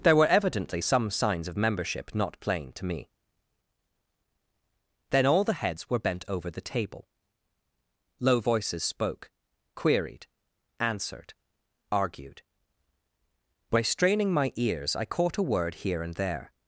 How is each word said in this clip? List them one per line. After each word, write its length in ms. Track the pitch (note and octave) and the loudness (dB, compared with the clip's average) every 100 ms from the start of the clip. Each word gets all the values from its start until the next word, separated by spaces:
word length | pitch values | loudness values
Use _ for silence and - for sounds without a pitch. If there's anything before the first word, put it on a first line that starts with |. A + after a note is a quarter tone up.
There 120 | E3+ | 8
were 120 | D#3 D#3 | 6 6
evidently 540 | F#3+ F#3+ G#2+ E2+ F2 | 4 4 -2 -2 -4
some 320 | - C3 A2 | 2 2 2
signs 380 | - A2+ F2 E2 | 0 0 0 -2
of 80 | E2+ | 0
membership 580 | A2 G2+ E2+ - - | 0 0 -4 -6 -4
not 240 | G#2+ F#2+ - | -2 -2 -2
plain 320 | - F2+ C2+ | -4 -2 -4
to 120 | - | -8
me. 240 | F#2 D#2+ - _ _ _ _ _ _ _ _ _ _ _ _ _ _ _ _ _ _ _ _ | -4 -4 -8 _ _ _ _ _ _ _ _ _ _ _ _ _ _ _ _ _ _ _ _
Then 160 | C3+ C3 | 2 4
all 160 | E3+ | 4
the 180 | G3+ F3+ | 2 0
heads 300 | G2+ E2 - | -2 -4 -4
were 80 | A#2+ | -2
bent 260 | G2 F2+ - | -2 -4 -4
over 220 | F#2+ F2 | -4 -4
the 100 | F2 | -8
table. 480 | - B2 G#2 B1 - _ _ _ _ _ _ _ _ _ _ _ | -6 -4 -4 -8 -18 _ _ _ _ _ _ _ _ _ _ _
Low 200 | B2+ A#2+ | 2 4
voices 440 | A2+ A2+ - E2+ | 4 0 0 -6
spoke, 460 | - - G#2 C#2+ - _ _ _ _ | -6 -2 -4 -4 -16 _ _ _ _
queried, 520 | - D#3+ A#2 D2+ A1+ - _ _ _ _ _ | -2 2 2 -2 -12 -20 _ _ _ _ _
answered, 560 | A#2 G#2 - G#2+ - - _ _ _ _ _ | -4 -2 -8 -12 -18 -20 _ _ _ _ _
argued. 520 | G2+ F#2+ - C2+ - _ _ _ _ _ _ _ _ _ _ _ _ _ | 0 0 -6 -16 -18 _ _ _ _ _ _ _ _ _ _ _ _ _
By 120 | A#2 | 0
straining 500 | A2+ - F3+ G#3 G3+ | 0 2 2 2 2
my 200 | E3 C3+ | 2 0
ears 400 | - A#2+ D#2+ C#2+ | 0 0 0 -4
I 100 | - | -4
caught 340 | A2 - F3 F#3 | -4 0 0 0
a 100 | E3+ | 0
word 280 | G2+ E2+ - | 0 0 -2
here 260 | F#2+ E2+ | -2 -2
and 120 | E2+ | -4
there. 380 | E2+ F#2+ D#2 - _ | -4 -4 -4 -10 _